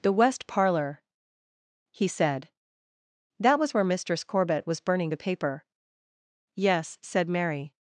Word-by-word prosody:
"The 195 - +4
west 240 +6 +3
parlour!" 165 -7 +1 0.9
he 200 - 0
said. 155 -6 -1 0.9
"That 270 +4 +6
was 305 -2 0
where 210 -3 +4
Mistress 180 -2 -1
Corbet 180 -6 0
was 165 -2 -3
burning 180 -2 0
the 155 -1 -3
paper?" 155 -6 -4 0.9
"Yes," 185 -5 +1
said 180 -3 -1
Mary. 160 -5 -2
180 Hz, 130 wpm, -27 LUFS, 155-195 Hz, 0.9 s, That